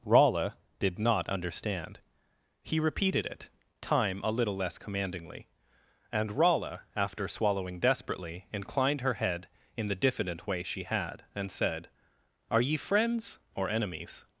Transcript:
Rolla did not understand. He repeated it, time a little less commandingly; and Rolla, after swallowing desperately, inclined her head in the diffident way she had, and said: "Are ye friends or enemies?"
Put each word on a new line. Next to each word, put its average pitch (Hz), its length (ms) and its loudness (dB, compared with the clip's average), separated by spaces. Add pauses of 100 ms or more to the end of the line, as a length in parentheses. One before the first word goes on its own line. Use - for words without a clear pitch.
Rolla 107 540 6 (220)
did 95 180 2
not 107 320 2
understand. 90 680 -4 (640)
He 160 160 0
repeated 156 460 0
it, - 240 -10 (320)
time 101 420 2
a 110 80 0
little 110 240 0
less 92 220 -2
commandingly; 90 720 -6 (640)
and 110 200 0
Rolla, 113 500 2 (140)
after 101 320 -2
swallowing 95 520 0
desperately, 92 720 -2
inclined 131 500 0
her 123 140 0
head 90 320 -2 (300)
in 107 100 -2
the 101 80 0
diffident 92 520 0
way 92 160 -2
she - 200 -6
had, 90 400 -4 (100)
and 98 180 -4
said: 85 380 -2 (600)
"Are 117 120 4
ye 143 160 0
friends 226 640 0 (160)
or 95 140 0
enemies?" 92 560 -4 (160)